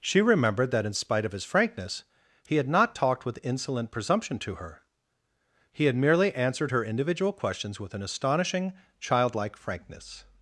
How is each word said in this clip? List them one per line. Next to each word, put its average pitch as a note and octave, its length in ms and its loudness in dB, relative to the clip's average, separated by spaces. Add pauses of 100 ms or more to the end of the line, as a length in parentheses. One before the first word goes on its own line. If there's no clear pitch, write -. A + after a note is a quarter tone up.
She - 180 2
remembered B2+ 520 4
that A2 140 0
in G#2 80 -2
spite G#2+ 320 -2
of G2 60 -2
his F#2+ 140 -8
frankness G3 580 -2 (440)
he D#3 80 -2
had C#3 120 2
not F#3 300 2
talked C3 300 0
with A#2+ 180 -6
insolent B2+ 480 -4
presumption C3 480 -2
to F#2+ 160 -6
her. E2 260 -14 (920)
He D3+ 120 0
had C3 120 4
merely E3 380 4
answered B2+ 380 0
her A#2+ 140 0
individual D#3 480 0
questions G#2 480 -6
with G2 140 -10
an G2 80 -6
astonishing, F3+ 720 -2 (260)
childlike A#2 560 0
frankness. - 680 -10 (180)